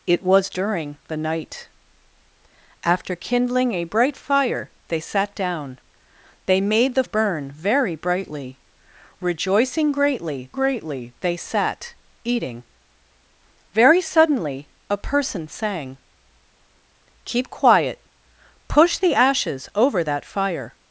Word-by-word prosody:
It 175 +1 +2
was 190 +1 +4
during 180 -7 -3
the 160 - -4
night. 155 +1 -5 1.1
After 180 +1 0
kindling 245 +4 0
a 175 -2 -2
bright 235 - +1
fire, 280 -2 0 0.2
they 165 - -2
sat 200 +5 -2
down; 160 -9 -4 0.7
they 190 0 +4
made 220 +6 +2
the 260 - +3
burn 200 - -1
very 195 - 0
brightly. 150 -6 -4 0.6
Rejoicing 205 - +1
greatly 170 - -2
greatly, 160 - -3
they 175 -1 0
sat 475 - -3 0.3
eating. 230 - -3 1.1
Very 260 - +7
suddenly 285 - +2 0.2
a 205 - +1
person 235 - -2
sang. 155 -7 -5 1.3
"Keep 250 +1 -2
quiet. - - +4 0.7
Push 330 +3 +5
the 365 -1 +2
ashes 250 - +2
over 210 -5 +3
that 145 -2 -3
fire. 190 - -4
195 Hz, 110 wpm, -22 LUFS, 160-250 Hz, 1.3 s, Very